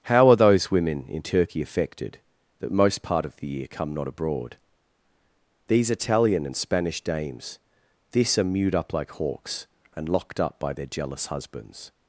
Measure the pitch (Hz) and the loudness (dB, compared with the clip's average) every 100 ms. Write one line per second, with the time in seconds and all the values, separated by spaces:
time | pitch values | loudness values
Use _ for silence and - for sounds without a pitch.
0 | - 120 131 113 107 95 - 95 82 73 | 4 6 8 10 8 6 4 0 0 -4
1 | 65 80 - 92 85 80 71 - 80 - | -6 -10 -2 0 0 -2 -4 -4 -4 -6
2 | 58 - _ _ _ _ - 98 101 - | -12 -12 _ _ _ _ -4 2 2 2
3 | - 85 76 - 73 69 65 - 78 76 | -2 -2 -2 -10 -8 -8 -8 -6 -6 -4
4 | 67 64 80 69 60 - _ _ _ _ | -6 -4 -4 -4 -8 -16 _ _ _ _
5 | _ _ _ _ _ _ - 120 117 117 | _ _ _ _ _ _ 0 0 2 -2
6 | - 113 117 90 71 65 - 90 87 78 | 0 2 4 2 -2 -6 -2 -2 -2 -4
7 | - 78 76 64 - - _ _ _ _ | -6 -4 -6 -10 -14 -16 _ _ _ _
8 | _ 120 120 - 92 95 95 87 - 78 | _ -2 0 0 0 0 2 0 -2 -6
9 | 73 - 76 - - - - _ _ - | -6 -6 -6 -6 -10 -12 -12 _ _ -10
10 | 78 90 - - 80 - 71 71 67 - | -2 -4 -4 -4 -4 -4 -8 -6 -8 -8
11 | 69 69 - 71 - 64 52 - - _ | -8 -8 -6 -8 -10 -16 -16 -18 -20 _